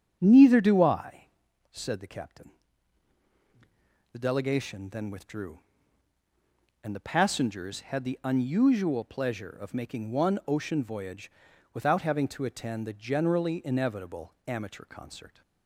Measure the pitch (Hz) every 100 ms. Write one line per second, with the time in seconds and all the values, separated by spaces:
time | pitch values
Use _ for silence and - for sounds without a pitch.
0 | _ _ 185 254 277 240 202 196 165 107
1 | - - _ _ _ _ _ - - 104
2 | 98 - 73 - 73 _ _ _ _ _
3 | _ _ _ _ _ _ _ _ _ _
4 | _ 120 127 135 131 135 - 101 95 110
5 | 107 98 - 110 92 80 _ _ _ _
6 | _ _ _ _ _ _ _ _ 110 98
7 | - 160 196 - 123 98 90 101 - 135
8 | 127 139 131 131 123 175 269 233 185 127
9 | - - 131 101 92 - 101 127 120 120
10 | 107 127 175 202 - 147 - 160 110 110
11 | 95 95 - _ - _ _ 120 143 180
12 | 165 147 135 - 131 - 113 113 110 104
13 | 113 139 165 170 170 165 147 131 131 101
14 | 90 85 82 _ - 120 104 - - -
15 | 65 - - _ _ _